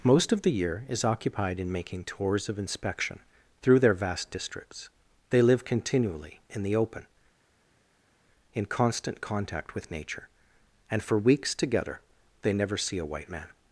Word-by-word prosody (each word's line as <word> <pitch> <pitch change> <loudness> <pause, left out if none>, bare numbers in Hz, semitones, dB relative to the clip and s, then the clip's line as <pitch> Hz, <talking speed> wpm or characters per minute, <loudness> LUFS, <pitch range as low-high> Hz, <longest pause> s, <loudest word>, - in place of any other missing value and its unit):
Most 135 - +6
of 225 -3 +3
the 190 - +4
year 90 - -2
is 120 -1 0
occupied 100 -4 -1
in 90 -1 -4
making 90 0 -6
tours 100 +2 -2
of 110 - -4
inspection 100 -3 -4 0.4
through 130 0 +8
their 125 -5 +7
vast 90 -2 -4
districts; - - -9 0.4
they 125 -1 +6
live 125 +1 +6
continually 110 - -1
in 100 - -6
the 100 +2 0
open, 110 0 -1 1.5
in 105 - -1
constant 120 +1 0
contact 100 -7 -5
with - - -8
Nature, 80 -2 -8 0.6
and 110 -1 -1
for 110 - +2
weeks 130 +6 +4
together - - -1 0.4
they 105 - +2
never 100 0 0
see 95 - -1
a 80 - -4
white 75 0 -9
man. - - -10
105 Hz, 160 wpm, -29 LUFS, 90-120 Hz, 1.5 s, through